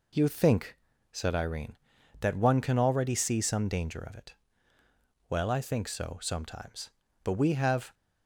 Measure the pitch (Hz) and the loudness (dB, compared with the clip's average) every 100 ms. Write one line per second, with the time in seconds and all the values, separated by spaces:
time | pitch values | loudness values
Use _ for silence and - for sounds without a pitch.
0 | _ - 151 - 170 104 - - _ _ | _ 2 2 4 6 6 0 -18 _ _
1 | _ - 92 85 82 80 73 - _ _ | _ -2 0 0 -2 -4 -8 -14 _ _
2 | _ - 104 95 120 131 127 123 127 131 | _ -4 -2 4 4 4 2 2 2 2
3 | 127 123 - 113 107 107 104 90 82 - | 0 -2 0 0 0 0 0 -2 -2 -6
4 | - - - - _ _ _ _ _ _ | -12 -14 -18 -20 _ _ _ _ _ _
5 | _ _ _ 87 92 131 - 123 92 - | _ _ _ -2 0 -2 -2 -4 -4 -6
6 | 82 85 - 85 82 - - - - _ | -8 -6 -6 -6 -6 -12 -14 -14 -16 _
7 | _ _ - 95 151 139 135 131 - _ | _ _ -4 0 2 2 2 0 -4 _
8 | _ _ | _ _